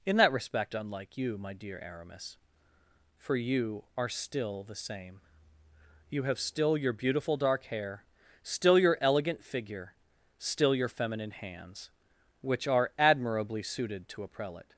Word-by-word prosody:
"In 195 +2 +2
that 225 - +9
respect 115 -4 -3
unlike 105 -2 -8
you, 125 -5 -3
my 100 0 -9
dear 95 -1 -11
Aramis, 85 +2 -13 0.8
for 140 - -2
you 120 -4 -1
are 125 -1 -2
still 105 -4 -4
the 105 +1 -15
same; 95 -2 -10 0.9
you 145 -1 -2
have 135 -1 -1
still 155 0 +2
your 135 -5 0
beautiful 135 +7 0
dark 135 -1 +1
hair, 100 -3 -7 0.4
still 180 0 +6
your 170 -3 +6
elegant 145 +4 +2
figure, 105 -8 -8 0.4
still 145 -3 +3
your 130 -2 +1
feminine 110 -3 -5
hands, 95 -1 -13 0.5
which 130 +1 -2
are 125 -2 +3
admirably 115 -8 +4
suited 105 -3 -6
to - - -9
a - - -9
prelate." - - -11
120 Hz, 145 wpm, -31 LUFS, 100-135 Hz, 0.9 s, that